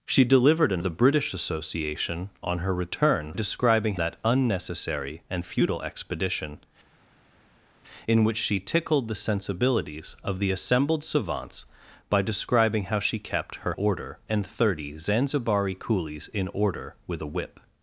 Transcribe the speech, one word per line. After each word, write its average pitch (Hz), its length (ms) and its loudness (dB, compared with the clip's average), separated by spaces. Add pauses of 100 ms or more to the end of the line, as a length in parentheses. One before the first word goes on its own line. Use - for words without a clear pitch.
She - 160 6
delivered 131 480 6
an 87 100 0
the 90 100 0
British 135 440 2
Association 82 960 -4 (120)
on 87 180 -2
her 92 140 0
return 90 600 0
describing 110 680 2
that 85 260 -2
unnecessary 87 1040 0
and 90 160 -2
futile - 380 -2
expedition, 80 800 -6 (1500)
in 113 160 6
which 107 140 4
she 98 240 0
tickled 151 480 0
the 110 60 -2
sensibilities 98 1080 0
of 95 180 -4
the 98 100 2
assembled 143 540 0
savants 80 600 -4 (460)
by 101 100 4
describing 110 640 2
how 104 140 -2
she 104 200 -2
kept - 380 -4
her - 180 -2
order 82 460 -2 (120)
and 104 160 0
thirty 78 500 -2
Zanzibari 107 800 0
coolies 80 540 -2
in 95 200 -2
order 85 460 -2 (140)
with 85 120 -4
a 80 60 -4
whip. 73 320 -6 (240)